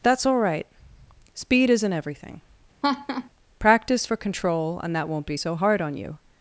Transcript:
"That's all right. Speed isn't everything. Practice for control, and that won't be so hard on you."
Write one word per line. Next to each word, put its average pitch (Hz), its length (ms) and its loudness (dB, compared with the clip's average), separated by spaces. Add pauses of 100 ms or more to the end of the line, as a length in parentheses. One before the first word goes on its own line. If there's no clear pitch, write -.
"That's 254 220 2
all 262 120 4
right. 185 280 0 (680)
Speed 254 340 2
isn't 214 240 2
everything. 151 480 -8 (1200)
Practice 226 460 4
for - 140 -2
control, 170 680 -2
and 170 100 -4
that 160 140 -2
won't 156 180 -4
be 147 120 -6
so 165 200 -4
hard 190 280 2
on 147 140 -6
you." 110 200 -10 (240)